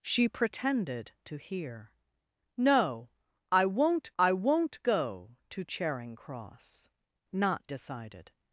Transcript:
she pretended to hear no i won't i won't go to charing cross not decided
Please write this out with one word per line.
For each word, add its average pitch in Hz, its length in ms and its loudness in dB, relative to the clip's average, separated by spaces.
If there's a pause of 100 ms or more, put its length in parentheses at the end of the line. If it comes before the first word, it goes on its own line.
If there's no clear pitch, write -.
she - 260 2
pretended 220 840 -2 (140)
to 151 120 -10
hear 127 560 -10 (680)
no 196 500 2 (420)
i 185 140 6
won't 294 520 2
i 180 140 6
won't 285 520 0
go 120 540 -2 (140)
to - 140 -8
charing 123 500 -4
cross - 760 -14 (440)
not 190 320 0
decided 117 680 -10 (220)